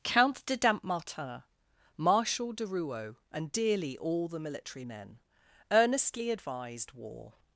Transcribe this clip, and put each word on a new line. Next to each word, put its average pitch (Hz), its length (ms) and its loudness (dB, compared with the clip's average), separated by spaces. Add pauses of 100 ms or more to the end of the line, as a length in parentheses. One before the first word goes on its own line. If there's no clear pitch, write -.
Count 262 420 4
de 262 120 -2
Dampmartin, 170 840 0 (540)
Marshal 220 560 2
de 226 120 -6
Rouault, 135 500 -4 (160)
and 151 200 -4
dearly 202 460 0
all 170 300 0
the 165 120 -6
military 143 460 -8
men 107 360 -12 (520)
earnestly 233 600 4
advised 123 640 -6
war. 113 400 -12 (220)